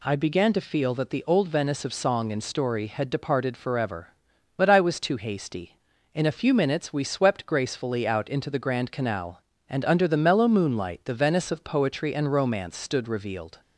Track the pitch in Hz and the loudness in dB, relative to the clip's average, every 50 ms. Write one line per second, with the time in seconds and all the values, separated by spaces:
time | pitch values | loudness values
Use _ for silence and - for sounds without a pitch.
0 | - 135 147 143 156 156 151 185 202 226 196 196 - - - 156 135 127 123 127 | 0 0 0 0 0 0 2 4 2 4 2 0 -2 -2 -2 0 0 0 0 -2
1 | 131 - - 135 - 151 170 196 202 170 151 151 143 143 147 - - 131 - - | -4 -4 -4 -6 0 2 2 2 2 2 0 0 0 0 -2 -2 -6 -8 -8 -2
2 | - 139 123 117 113 110 107 107 - - - 156 139 123 117 107 107 107 - - | 0 0 0 0 0 -2 -4 -4 -6 -4 -4 -2 -2 0 0 -2 -4 -6 -4 -6
3 | 143 127 151 139 - - 147 131 123 131 123 - - 131 123 120 113 95 92 82 | -4 -4 -4 -6 0 0 0 0 0 -2 -6 -6 -6 -4 -2 -2 -2 -2 -4 -12
4 | 85 - _ _ _ _ _ _ _ _ _ - 185 190 202 196 180 175 160 - | -12 -16 _ _ _ _ _ _ _ _ _ 0 6 6 8 6 6 4 -2 -4
5 | - - 143 117 98 117 101 98 - - - 90 87 - _ _ _ _ _ _ | -4 -6 -6 -4 -4 -6 -6 -8 -10 -10 -10 -12 -12 -12 _ _ _ _ _ _
6 | _ _ _ 160 156 156 131 - - 254 269 233 165 135 143 170 - - - 143 | _ _ _ 0 0 0 0 2 2 2 4 4 4 2 0 -2 -4 -6 -6 -4
7 | 135 - - - 190 196 196 - - - 160 139 127 123 - - - 123 123 120 | -4 -4 0 4 4 4 4 4 -6 -2 0 0 0 -2 -4 -6 -4 -4 -2 0
8 | 117 107 113 107 104 - 135 143 - 143 139 131 - 135 127 123 123 123 - - | 0 2 0 0 -2 -2 -4 -4 -4 -2 -6 -4 -2 -2 -2 -2 -2 -4 -4 -4
9 | 131 120 107 95 87 87 87 _ _ _ _ _ _ _ 131 135 - - 170 175 | -2 -2 -2 -2 -4 -8 -12 _ _ _ _ _ _ _ -4 -2 2 2 4 4
10 | 185 160 156 151 156 170 185 214 233 240 220 196 175 147 120 107 95 90 87 - | 4 2 2 4 4 4 4 4 4 4 4 4 4 2 2 0 -2 -4 -6 -8
11 | _ - 123 113 143 151 165 180 - - 165 151 _ - - 147 139 135 - - | _ -8 -2 0 2 2 2 0 -2 -2 -6 -8 _ -4 0 0 0 0 -2 -4
12 | - 151 139 147 147 143 143 143 139 123 113 101 92 85 - - - - 147 135 | -6 -4 -2 -2 -2 0 2 2 2 2 0 -2 -4 -8 -10 -12 -6 -2 -2 -2
13 | 117 113 113 101 98 101 95 90 82 82 - - _ _ _ | 0 -2 -6 -4 -4 -6 -8 -8 -10 -14 -18 -20 _ _ _